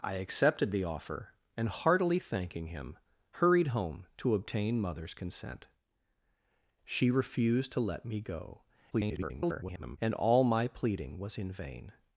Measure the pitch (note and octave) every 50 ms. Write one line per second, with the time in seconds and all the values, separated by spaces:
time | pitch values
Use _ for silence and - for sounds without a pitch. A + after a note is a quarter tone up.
0 | - G2+ F#2+ F#2+ F#2+ - - - C#3+ D3 D3 - A#2+ G#2 F#2+ G2 F#2 E2 D#2+ D#2+
1 | - - D2+ - - - _ _ _ _ _ - A2+ A2 - - - D#3+ F3+ F3+
2 | F#3 F3 F3 F3+ - - - F#2+ F2+ F2 - E2+ E2 D#2+ D#2+ D#2 C2 B1+ - -
3 | _ _ _ _ _ _ - - E3+ F3 F3+ F3 E3+ C#3+ A#2 A#2 F#2 E2 D2+ F2
4 | F#2 _ _ - - B2+ A2 G2+ G2+ - - G#2+ G#2 G#2+ A#2+ A#2 G2+ F2+ E2 C#2+
5 | E2 - - - F#2+ F2 - - - - B1+ - - _ _ _ _ _ _ _
6 | _ _ _ _ _ _ _ _ _ _ _ _ _ _ _ _ _ - - -
7 | B2+ B2 B2 C3 B2 - - B2+ A#2 A#2 A#2 B2+ C3 - - C3 A#2 G2 E2 -
8 | - - G#2+ G#2 G#2+ - F2 D#2 - - - - _ _ _ _ _ _ - A2+
9 | G#2+ G#2 - - - C#2+ B1 - - F3 - - - F2+ F2+ - - - - -
10 | A#2 A2+ - - F2 A2+ A#2+ B2+ C3 A#2+ A2+ A2+ A#2 B2 - - - A#2 G2+ F2
11 | D#2 C2 D2+ F2 F#2+ G#2 - - G2 F#2 F#2 - F2+ C#2 B1+ A#1+ - G2 - _
12 | _ _ _